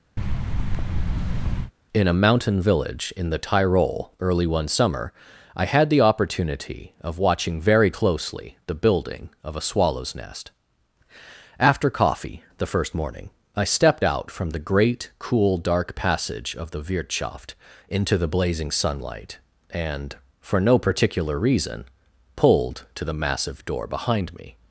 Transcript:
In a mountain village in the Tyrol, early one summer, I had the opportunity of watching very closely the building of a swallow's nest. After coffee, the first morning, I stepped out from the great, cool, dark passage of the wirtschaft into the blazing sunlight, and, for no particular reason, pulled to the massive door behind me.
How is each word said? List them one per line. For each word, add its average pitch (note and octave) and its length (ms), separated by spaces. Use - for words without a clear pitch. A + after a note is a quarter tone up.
In G2+ 140
a F2 60
mountain G#2 480
village F2 560
in F2 140
the D#2 80
Tyrol, F#2 800
early F2 260
one D#2+ 220
summer, C#2+ 420
I F#2 80
had D3 240
the D3 100
opportunity F2+ 1000
of E2 180
watching F2 400
very G#2+ 320
closely - 760
the E2+ 80
building - 560
of D2+ 120
a D2+ 60
swallow's D2 520
nest. - 380
After C#3 300
coffee, - 540
the F2+ 80
first - 260
morning, C#2 380
I G2+ 80
stepped - 420
out D#2+ 280
from F2+ 180
the D#2 100
great, G#2 580
cool, G2+ 400
dark F2 380
passage D2+ 640
of E2 140
the D#2 100
wirtschaft - 760
into G2 300
the E2+ 100
blazing E2 460
sunlight, B1 640
and, D2 460
for - 180
no A2+ 200
particular D#2 600
reason, D#2 460
pulled C#2+ 500
to - 100
the D2+ 80
massive D2+ 520
door B1+ 220
behind F2 460
me. - 240